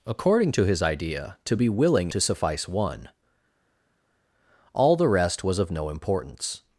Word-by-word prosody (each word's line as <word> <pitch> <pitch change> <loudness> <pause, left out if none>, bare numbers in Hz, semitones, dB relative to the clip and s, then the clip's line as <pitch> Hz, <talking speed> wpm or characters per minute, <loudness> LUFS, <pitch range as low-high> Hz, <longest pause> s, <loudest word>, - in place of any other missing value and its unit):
According 185 - +2
to 105 - +3
his 100 -3 +1
idea, 80 0 -3
to - - 0
be 120 -1 +2
willing 110 - +2
to - - -3
suffice - - -1
one. - - -4 1.6
All 140 +7 +5
the 170 -2 +3
rest 90 -1 +1
was 95 +1 -1
of 100 -1 0
no 75 -3 -5
importance. 90 +5 -5
100 Hz, 150 wpm, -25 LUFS, 85-130 Hz, 1.6 s, All